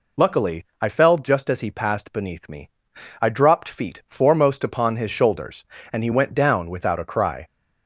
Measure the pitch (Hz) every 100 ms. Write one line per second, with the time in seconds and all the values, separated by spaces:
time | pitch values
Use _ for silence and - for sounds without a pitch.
0 | _ - 185 165 98 82 - _ 107 -
1 | 165 170 135 135 - 127 110 - 110 104
2 | - 107 95 87 - 73 - _ _ -
3 | - - 113 113 143 170 - - 107 -
4 | _ - 135 160 143 135 147 - 117 113
5 | 107 - 117 85 69 - - - - 117
6 | 117 117 135 131 143 107 85 90 95 85
7 | 87 113 95 65 78 _ _ _